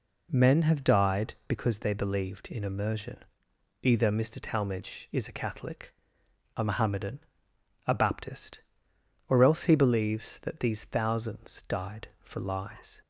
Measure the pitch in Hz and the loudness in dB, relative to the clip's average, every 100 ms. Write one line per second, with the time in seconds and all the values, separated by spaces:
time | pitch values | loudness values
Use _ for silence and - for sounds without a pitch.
0 | _ _ _ 139 127 151 156 151 135 104 | _ _ _ 4 6 6 4 2 4 4
1 | 98 98 107 - _ 110 123 104 107 101 | 4 2 -4 -8 _ -2 0 -2 -2 -2
2 | 101 98 95 98 - 120 101 98 104 110 | -2 -2 -4 -8 -10 -6 -4 -2 -2 -4
3 | - - - _ _ _ _ _ 131 117 | -8 -14 -20 _ _ _ _ _ 2 4
4 | 110 107 113 - - 110 101 92 - - | 4 2 -2 -6 -4 -2 -2 -4 -8 -14
5 | - 135 - - - - - 165 - _ | -4 -4 -4 -6 -8 -6 -12 -12 -16 _
6 | _ _ _ _ _ - 107 101 110 98 | _ _ _ _ _ -4 -2 0 0 0
7 | 98 139 _ _ _ _ _ _ - 123 | -4 -8 _ _ _ _ _ _ -2 0
8 | 107 - - - - - _ _ _ _ | 0 -2 -8 -10 -10 -12 _ _ _ _
9 | _ _ _ 127 131 160 - 151 131 117 | _ _ _ 6 6 4 2 4 4 4
10 | 107 110 - - - - 120 107 - 117 | 0 -4 -6 -10 -10 -2 -2 -2 -4 -2
11 | 110 113 113 101 - - - 98 95 107 | 0 -2 -4 -10 -14 -14 -6 -6 -6 -12
12 | - _ - 107 98 95 98 - - - | -16 _ -12 -8 -4 -4 -6 -14 -18 -18